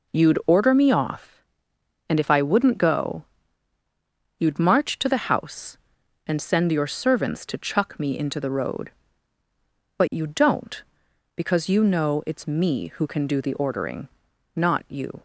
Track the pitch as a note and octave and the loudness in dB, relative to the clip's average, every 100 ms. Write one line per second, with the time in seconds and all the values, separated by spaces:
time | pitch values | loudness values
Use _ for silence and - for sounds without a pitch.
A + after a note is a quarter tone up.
0 | _ D#3 D#3+ D#3 - F3+ B3 C4 C#4 E3+ | _ 4 4 4 4 4 6 6 6 4
1 | B2 - - _ _ _ _ _ _ _ | 0 -6 -16 _ _ _ _ _ _ _
2 | _ D#3 D3 D3 C#3+ G3 C3 - E3+ D3 | _ -2 2 2 4 4 2 2 2 2
3 | - E3 - _ _ _ _ _ _ _ | -4 -8 -12 _ _ _ _ _ _ _
4 | _ _ _ _ E3 D3 E3+ A#3+ D4+ - | _ _ _ _ -2 2 4 4 0 -4
5 | C4 B3+ - B2+ D3+ - - - _ _ | -2 -2 0 -2 -2 -16 -18 -20 _ _
6 | _ _ - D3+ - E3+ F3 D#3 D3 - | _ _ -6 -6 0 0 2 0 -2 -2
7 | B3+ B3 C3+ - - D#3 - - G3 - | 0 2 0 -6 -10 -10 -2 -2 -2 -6
8 | D3 C3+ D3 D3 C#3 C3+ C3 - - _ | -4 -2 -4 -4 -4 -4 -4 -6 -10 _
9 | _ _ _ _ _ _ _ _ _ _ | _ _ _ _ _ _ _ _ _ _
10 | F3+ E3 D#3 D3+ D4 - - - _ _ | -2 -2 -8 2 2 2 -8 -18 _ _
11 | _ _ _ - - F3 - G3+ G#3+ F3+ | _ _ _ -10 -2 -2 0 2 2 2
12 | D3+ D3 - D#3+ - D3+ F3+ B2 E2+ - | 0 -2 -4 -8 -6 -2 0 -2 -6 -6
13 | D3+ D#3 C#3+ - C3+ - C#3 A2 D#2 C2 | -4 -2 -2 -2 -2 -2 -4 -2 -6 -8
14 | C#3+ _ _ _ _ - F3 D#3 - C#3+ | -12 _ _ _ _ -2 0 0 -4 -8
15 | C3 G1+ | -8 -8